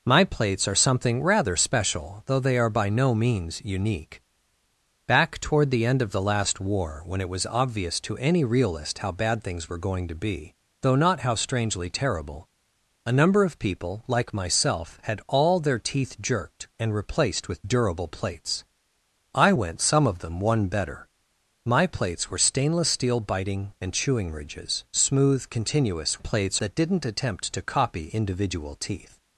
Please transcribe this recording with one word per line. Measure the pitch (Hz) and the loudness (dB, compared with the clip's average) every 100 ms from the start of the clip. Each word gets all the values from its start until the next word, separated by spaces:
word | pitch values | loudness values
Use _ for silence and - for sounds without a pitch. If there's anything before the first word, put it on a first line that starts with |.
My | - 143 | 6 6
plates | 190 - 107 95 - | 4 2 -2 0 0
are | |
something | 98 139 127 127 120 | 2 4 4 2 0
rather | 156 214 117 | 2 2 2
special | 85 - 127 98 - - 101 | 0 2 2 0 -4 -8 -12
though | - 135 | -2 0
they | 131 123 | 2 2
are | 117 | 2
by | 110 101 | 2 0
no | 107 135 | 2 2
means | 110 117 107 82 - | 4 2 0 -2 -8
unique. | - 95 104 87 - - _ _ _ _ _ _ _ _ | -4 -2 0 -2 -6 -20 _ _ _ _ _ _ _ _
Back | - 131 160 - | 2 4 4 -2
toward | - 151 143 | 0 2 4
the | 127 | 2
end | 113 135 | 2 2
of | 110 | 0
the | 98 | 0
Last | 98 104 98 - | 2 2 0 -2
War, | 98 101 80 76 | -2 -2 -2 -6
when | 87 95 | -6 -4
it | 92 | -4
was | 92 | -4
obvious | - 117 131 107 85 - | -2 0 0 -2 -4 -6
to | - 110 | -6 -2
any | 135 180 | 0 2
realist | 127 123 113 78 76 - | 2 2 2 -2 -6 -6
how | 101 | -6
bad | 87 113 113 | -2 -2 -2
things | 101 87 - | -4 -8 -8
were | 87 | -6
going | 98 92 87 | -4 -2 -4
to | |
be, | 80 107 92 82 _ _ _ | -4 -4 -6 -10 _ _ _
though | 131 | 2
not | 135 170 165 | 4 4 2
how | 131 | 0
strangely | 113 - 127 113 98 90 | -2 -2 -2 -2 -2 -6
terrible, | - 135 87 73 - - _ _ _ _ _ | -2 -2 -2 -6 -12 -16 _ _ _ _ _
a | - | 0
number | 127 170 202 | 4 6 6
of | 190 - | 2 0
people, | 107 82 87 104 - | -4 -2 -6 -8 -2
like | 120 123 | -2 0
myself, | 104 90 - 143 90 82 - | -4 -2 0 0 -2 -6 -10
had | - 107 - | -6 -6 0
all | 135 160 180 | 2 4 2
their | 151 120 | 0 -2
teeth | - 139 131 - | -2 -4 -4 -6
jerked | 101 117 - _ - - | -4 -4 -4 _ -18 -4
and | 113 | -2
replaced | 104 - - 123 - - | -2 -2 0 0 0 -6
with | 87 - | -8 0
durable | 123 113 85 85 | 2 2 -2 -8
plates. | - 104 87 - - - _ _ _ _ _ _ | -6 -6 -6 -8 -8 -10 _ _ _ _ _ _
I | - 180 | 4 4
went | 170 87 87 | 4 0 -2
some | - 151 135 | 2 4 4
of | 87 | 0
them | 87 85 | -6 -2
one | 104 113 95 | 2 2 2
better. | 104 85 65 - _ _ _ _ _ 117 | 0 -4 -8 -16 _ _ _ _ _ 0
My | 127 185 | 2 2
plates | - 98 85 - | 0 -4 -2 -6
were | 90 | 0
stainless | - - 143 170 160 | 0 2 0 2 0
steel | - 123 120 | 0 0 0
biting | 104 95 98 98 101 - | 0 -2 0 -4 -6 -6
and | 92 | -6
chewing | - - 123 87 | -2 0 0 0
ridges, | 78 73 87 - - - | -6 -10 -12 -6 -6 -4
smooth | - - 135 139 135 - | 0 2 4 4 2 -2
continuous | 117 104 151 120 82 76 - | -4 0 2 2 0 -4 -6
plates | - 113 98 - | -2 0 0 -2
that | 104 - | -2 -2
didn't | 165 190 | 0 0
attempt | 123 101 127 90 - | -2 -4 -4 -4 -6
to | 98 | -6
copy | - 143 123 - 78 | -2 0 0 -2 -4
individual | 110 101 90 101 90 73 73 | -2 0 0 -2 -2 -6 -10
teeth. | - 98 - - _ | -8 -8 -8 -20 _